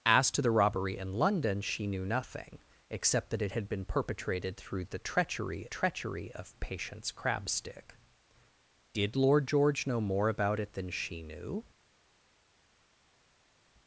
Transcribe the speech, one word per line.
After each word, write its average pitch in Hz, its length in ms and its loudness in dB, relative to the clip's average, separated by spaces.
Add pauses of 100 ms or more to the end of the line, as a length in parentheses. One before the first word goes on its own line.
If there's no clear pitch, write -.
As 117 260 6
to - 100 0
the 123 100 4
robbery 98 460 4
in 95 160 -4
London 117 480 2
she - 260 -4
knew 95 180 -2
nothing, - 540 -4 (300)
except - 400 0
that 110 120 -2
it 101 100 0
had 104 180 -2
been 98 160 -2
perpetrated 95 720 -2
through 92 280 -4
the 95 140 -8
treachery 101 680 -2
treachery 104 680 -4
of - 260 -12
Patience - 520 -6
Crabstick. - 840 -6 (960)
Did 107 220 0
Lord 139 320 6
George 147 400 4
know 120 140 0
more 101 280 2
about 104 300 2
it 104 140 -4
than 92 180 -4
she - 300 -6
knew? 87 440 -6 (2250)